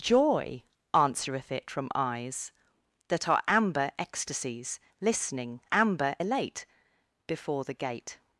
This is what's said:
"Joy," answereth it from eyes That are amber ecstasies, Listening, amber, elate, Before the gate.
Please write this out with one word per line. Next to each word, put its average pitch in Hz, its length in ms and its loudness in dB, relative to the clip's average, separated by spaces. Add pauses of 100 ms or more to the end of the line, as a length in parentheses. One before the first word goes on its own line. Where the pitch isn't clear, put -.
"Joy," 240 600 4 (320)
answereth 135 560 2
it 131 180 -6
from 139 240 -4
eyes 123 580 -4 (580)
That 170 200 0
are 156 180 4
amber 170 520 2
ecstasies, - 800 -8 (200)
Listening, 123 640 -2 (100)
amber, 180 460 2
elate, 196 460 -4 (640)
Before 147 400 -4
the 139 80 -8
gate. - 440 -8 (220)